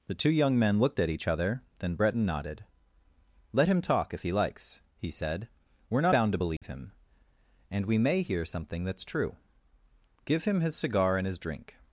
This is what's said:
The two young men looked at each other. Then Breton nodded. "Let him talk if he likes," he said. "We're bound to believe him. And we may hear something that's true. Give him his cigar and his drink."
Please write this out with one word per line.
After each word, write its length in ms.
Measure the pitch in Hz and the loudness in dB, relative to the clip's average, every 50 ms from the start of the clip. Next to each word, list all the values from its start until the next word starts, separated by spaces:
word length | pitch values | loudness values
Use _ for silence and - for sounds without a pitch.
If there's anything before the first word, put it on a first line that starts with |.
| _ | _
The 80 | - 98 | -8 -6
two 160 | - - 147 | 0 2 2
young 260 | 160 151 143 139 131 | 4 4 2 4 4
men 220 | 120 113 104 101 104 | 4 4 4 4 2
looked 200 | 120 143 - - | 2 2 2 0
at 100 | 87 80 | 0 0
each 180 | 80 76 - | 0 -2 -2
other. 360 | 87 80 78 87 95 120 127 - _ _ _ | -2 0 0 0 -2 -2 -4 -8 _ _ _
Then 160 | - 90 85 | -4 -4 0
Breton 300 | 82 107 107 - 117 110 | 2 0 2 2 0 0
nodded. 400 | 92 80 73 69 76 76 - 104 _ _ _ _ _ _ _ _ _ _ _ _ _ _ _ _ _ - | 0 0 -2 -4 -6 -10 -10 -14 _ _ _ _ _ _ _ _ _ _ _ _ _ _ _ _ _ 2
"Let 140 | 120 151 | 2 4
him 140 | 180 196 175 | 4 4 2
talk 320 | 175 - 143 107 78 - - | 2 2 2 0 0 -2 -6
if 100 | 87 - | -4 -2
he 100 | 87 90 | 0 2
likes," 480 | 104 98 - - - - - - - _ _ _ | 2 2 0 -2 -8 -14 -14 -14 -16 _ _ _
he 140 | _ - 85 | _ -8 -8
said. 360 | - - - 78 80 90 113 - _ _ _ _ _ _ _ _ | -6 -4 -4 -2 -2 -4 -6 -12 _ _ _ _ _ _ _ _
"We're 180 | 107 135 160 180 | -2 2 2 4
bound 180 | 160 123 110 107 | 4 4 4 2
to 80 | 98 | 2
believe 300 | 85 90 85 80 80 - | 0 0 -2 -2 -4 -6
him. 260 | - - 67 64 104 - _ _ _ _ _ _ _ _ _ _ _ _ _ _ _ | -10 -12 -12 -12 -16 -18 _ _ _ _ _ _ _ _ _ _ _ _ _ _ _
And 160 | 95 101 98 | -4 -2 0
we 100 | 101 113 | 2 2
may 240 | 110 117 135 175 190 | 2 4 2 2 0
hear 240 | 180 - 98 85 82 | 0 0 -2 -2 -2
something 400 | - - 87 80 - 85 85 90 | -4 -4 -8 -6 -6 -6 -4 -4
that's 200 | 92 92 - - | -4 -6 -8 -10
true. 320 | - - 160 113 67 - - _ _ _ _ _ _ _ _ _ _ _ _ _ _ _ _ _ | -6 -4 -2 -2 -2 -4 -12 _ _ _ _ _ _ _ _ _ _ _ _ _ _ _ _ _
Give 180 | - 147 165 - | -2 -2 0 0
him 160 | 214 202 180 | 0 0 2
his 140 | 165 165 156 | 0 0 0
cigar 420 | - - 147 110 98 95 92 95 | -2 -2 0 2 2 2 4 2
and 80 | 95 95 | 0 0
his 140 | 95 92 - | -2 -4 -4
drink." 380 | - 82 76 - - - - _ - _ | -6 -6 -8 -8 -12 -20 -20 _ -20 _